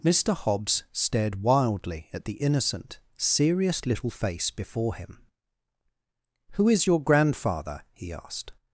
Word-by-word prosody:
Mister 175 +6 +4
Hobbs 105 - 0
stared 105 -4 -1
wildly 110 - +1
at - - -10
the 105 +3 -9
innocent, 145 -4 -1 0.2
serious 175 +4 +2
little 120 -1 -2
face 95 -7 -3
before 115 +2 -5
him. - - -17 1.3
"Who 200 +2 +2
is 220 -6 +4
your 170 -5 +3
grandfather?" 145 - +1
he 85 -1 -12
asked. 75 - -10
120 Hz, 125 wpm, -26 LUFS, 100-155 Hz, 1.3 s, Mister